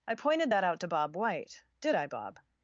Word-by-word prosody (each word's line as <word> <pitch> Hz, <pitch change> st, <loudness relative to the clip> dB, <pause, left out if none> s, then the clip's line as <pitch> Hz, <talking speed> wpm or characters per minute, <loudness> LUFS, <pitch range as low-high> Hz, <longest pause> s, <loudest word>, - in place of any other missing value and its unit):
I 230 Hz, -, 0 dB
pointed 300 Hz, +3 st, +2 dB
that 200 Hz, -3 st, +4 dB
out 175 Hz, -2 st, +1 dB
to 180 Hz, -, -3 dB
Bob 155 Hz, -2 st, -1 dB
White, 230 Hz, -, -3 dB, 0.2 s
did 305 Hz, +2 st, +2 dB
I, -, -, +1 dB
Bob?" -, -, -9 dB
225 Hz, 230 wpm, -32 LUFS, -, 0.2 s, that